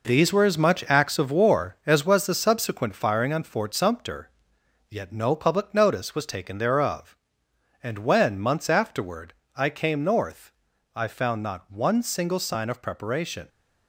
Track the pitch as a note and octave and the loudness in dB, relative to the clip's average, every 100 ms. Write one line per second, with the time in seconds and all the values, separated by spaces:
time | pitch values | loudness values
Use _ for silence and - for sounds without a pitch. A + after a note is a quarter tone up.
0 | C3 B2+ E3+ G3+ G3+ D#3 D#3 F3+ - C#3+ | 2 4 4 4 2 4 2 2 2 4
1 | C#3+ - C3 D3+ G#3+ G#2+ F#2 - - D#3 | 4 0 0 4 4 4 0 -8 0 2
2 | D#3 G3 - E3+ - A3+ - - A2+ - | 4 2 2 0 2 2 -2 -4 -6 -2
3 | A2 A2 B2+ D#3 - A#2 G#2+ - G3 A#3+ | 0 2 0 -2 -4 -6 -4 0 0 0
4 | - D2 - _ _ _ _ _ _ G2+ | -6 -12 -14 _ _ _ _ _ _ -12
5 | F#2 A2 A2+ D3+ E3 F3 G#3+ G#3 G#3 G2 | -10 -4 -2 0 0 0 -2 2 2 2
6 | - D#3 - G2 F2+ G2 A#2 C#3 C3 D2+ | -6 -8 -8 -10 -10 -4 0 2 0 -4
7 | - _ _ _ _ _ _ _ B2 G#2 | -12 _ _ _ _ _ _ _ -10 -6
8 | A2+ G#3 D#3 G2 A2 D3+ - E3+ G#3+ - | 0 2 2 0 -2 0 2 0 0 -6
9 | F#2 E2 E2+ _ _ - C#3+ D3 D#3+ D3+ | -8 -12 -16 _ _ -4 -4 -2 -2 0
10 | D#3 A3 F2+ - - _ _ _ _ A2+ | 0 0 -2 -8 -20 _ _ _ _ -6
11 | A2+ - B2 A2+ G#2+ F#2+ _ G2 C#3 A3+ | -6 -2 -2 -2 -4 -6 _ -2 0 2
12 | A#3 - F3 F3+ - A2+ A2 B2 - F2+ | 0 -4 -2 -2 -2 -4 -4 -4 -6 -6
13 | G#2 C3+ E3+ - C#2+ _ _ _ | -4 -4 -4 -10 -14 _ _ _